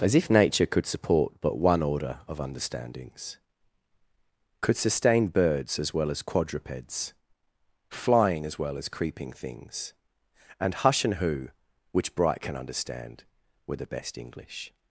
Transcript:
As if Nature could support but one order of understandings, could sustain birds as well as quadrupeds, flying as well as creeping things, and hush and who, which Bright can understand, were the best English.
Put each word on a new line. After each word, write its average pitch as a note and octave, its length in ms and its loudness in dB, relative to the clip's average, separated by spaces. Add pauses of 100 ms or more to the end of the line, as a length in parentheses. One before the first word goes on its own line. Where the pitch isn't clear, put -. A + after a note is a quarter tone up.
As G2 140 4
if E3+ 160 4
Nature G2+ 340 6
could - 220 0
support - 540 0
but C#2+ 180 -2
one E2+ 240 4
order C#2+ 440 -4
of D2+ 140 -8
understandings, B1+ 960 -10 (1200)
could - 160 2
sustain A2+ 520 4
birds D#2+ 500 2
as D2+ 160 -4
well D#2 160 0
as C#2+ 140 -6
quadrupeds, - 880 -4 (760)
flying G2+ 560 4
as D2+ 140 -8
well C#2+ 220 -4
as C#2+ 100 -10
creeping D2+ 420 -6
things, - 600 -12 (680)
and F#2+ 140 -2
hush - 320 2
and G#2 100 2
who, D2+ 340 -2 (420)
which - 240 0
Bright E2 260 2
can - 140 -6
understand, B1 680 -8 (420)
were C#2 80 -2
the C#2 100 -8
best - 320 -8
English. - 560 -14 (160)